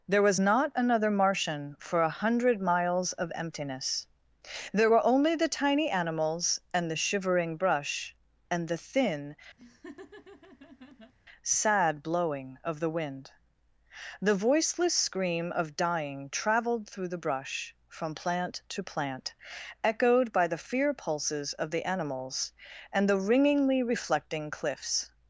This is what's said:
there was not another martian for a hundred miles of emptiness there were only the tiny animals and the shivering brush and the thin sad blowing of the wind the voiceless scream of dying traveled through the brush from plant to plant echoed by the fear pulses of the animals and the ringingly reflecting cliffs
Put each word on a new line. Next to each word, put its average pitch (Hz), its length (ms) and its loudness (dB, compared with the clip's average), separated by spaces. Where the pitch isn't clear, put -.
there 202 160 4
was 196 180 4
not 226 380 4
another 233 340 2
martian 180 680 0
for 170 220 2
a 156 140 0
hundred 233 440 2
miles 175 500 2
of 170 240 -6
emptiness 143 720 -6
there 220 180 4
were 226 140 8
only 285 340 4
the 320 120 0
tiny 285 400 0
animals 165 720 -2
and 170 160 0
the 156 100 -4
shivering 180 560 0
brush 160 580 -2
and 170 180 -2
the 170 80 0
thin 151 600 -2
sad 175 600 2
blowing 147 600 -2
of 156 160 -4
the 165 80 0
wind 147 420 -6
the 202 140 4
voiceless 302 600 2
scream 175 580 -2
of 156 240 -2
dying 147 520 -2
traveled 226 600 0
through 185 180 -6
the 170 160 -6
brush 143 500 -4
from 156 280 -6
plant 175 520 -4
to - 160 -8
plant 135 500 -6
echoed 240 520 4
by 175 160 4
the 160 100 -4
fear 277 340 0
pulses 151 600 -4
of 160 180 -6
the 165 140 -2
animals 143 680 -4
and 196 180 4
the 196 120 4
ringingly 269 600 4
reflecting 156 680 -2
cliffs - 580 -4